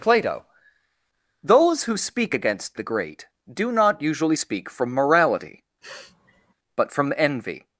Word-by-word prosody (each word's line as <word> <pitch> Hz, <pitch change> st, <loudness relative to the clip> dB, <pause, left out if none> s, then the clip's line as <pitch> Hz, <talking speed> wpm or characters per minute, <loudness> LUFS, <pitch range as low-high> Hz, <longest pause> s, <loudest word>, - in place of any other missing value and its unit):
Plato. 230 Hz, 0 st, +2 dB, 1.0 s
Those 335 Hz, -2 st, +5 dB
who 230 Hz, -1 st, -3 dB
speak 205 Hz, -, -2 dB
against 105 Hz, -6 st, -3 dB
the -, -, -8 dB
great 75 Hz, 0 st, -6 dB, 0.2 s
do 230 Hz, +5 st, -3 dB
not 210 Hz, -2 st, +3 dB
usually 155 Hz, +1 st, 0 dB
speak -, -, -5 dB
from 125 Hz, 0 st, -5 dB
morality, 155 Hz, +5 st, +2 dB, 1.1 s
but -, -, -1 dB
from 145 Hz, -1 st, -1 dB
envy. 135 Hz, -6 st, -2 dB
160 Hz, 125 wpm, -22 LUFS, 140-220 Hz, 1.1 s, Those